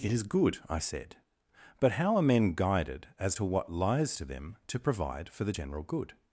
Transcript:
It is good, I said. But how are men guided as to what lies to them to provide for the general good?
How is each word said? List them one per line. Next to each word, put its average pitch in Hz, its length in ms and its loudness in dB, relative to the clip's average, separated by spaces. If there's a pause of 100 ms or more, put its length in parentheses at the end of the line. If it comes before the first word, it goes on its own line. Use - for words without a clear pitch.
It 104 80 0
is 117 120 0
good, 139 340 2 (100)
I 80 120 -2
said. - 380 -8 (640)
But 131 140 4
how 180 220 2
are 190 80 4
men 113 320 4
guided 90 540 0 (100)
as 95 160 -2
to 104 120 -2
what 92 280 0
lies 104 440 0
to 76 100 -10
them 69 320 -10 (100)
to 127 100 -6
provide 87 520 -2
for - 160 -6
the 104 80 -2
general 76 320 -6
good? - 300 -6 (180)